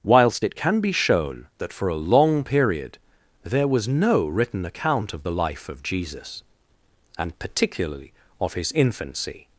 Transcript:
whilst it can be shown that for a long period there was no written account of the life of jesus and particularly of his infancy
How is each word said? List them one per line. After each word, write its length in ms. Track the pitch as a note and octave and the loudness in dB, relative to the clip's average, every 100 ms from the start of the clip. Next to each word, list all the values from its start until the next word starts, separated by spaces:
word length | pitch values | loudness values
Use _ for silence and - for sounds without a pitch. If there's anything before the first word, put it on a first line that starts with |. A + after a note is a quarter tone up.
whilst 420 | - B2+ A#2+ - | 8 6 6 2
it 120 | G#2+ | -4
can 260 | - D#3+ G#3+ | -2 0 2
be 120 | G3+ | 0
shown 540 | - - F#2 D2 B1 B1 _ | 0 2 2 2 -6 -16 _
that 160 | F2 | -10
for 140 | - G2 | -4 -2
a 80 | D#2+ | -2
long 480 | D#2 B2 D#3+ D3+ | 4 6 6 2
period 540 | C3+ C#3+ B2 D#2+ C2 - _ _ _ _ | 0 2 2 0 -6 -14 _ _ _ _
there 240 | - C3 C#3+ | -2 0 2
was 200 | B2+ G#2+ | 2 0
no 380 | C#3 G#3+ E3+ D#2 | 0 2 2 2
written 400 | F2+ A#2+ G2 F2 | -2 -2 -2 -6
account 480 | - D#3+ C3+ F#2 | -4 -2 -2 -4
of 100 | D#2+ | -6
the 100 | E2+ | -4
life 380 | F2 D#2+ C#2+ - | -2 -2 -4 -12
of 140 | C#2 | -10
jesus 580 | - F#2 E2+ C#2 - - _ _ _ _ _ _ _ - | -6 -4 -4 -10 -14 -18 _ _ _ _ _ _ _ -8
and 200 | E2+ - | -8 -8
particularly 720 | - - A3+ - E2 C#2+ C2+ _ _ _ | -10 -2 -2 -2 -6 -6 -14 _ _ _
of 140 | F2+ | -4
his 160 | - F2 | -4 -4
infancy 760 | D#3 C3 - C#2+ - - - _ | 0 0 0 -10 -8 -10 -12 _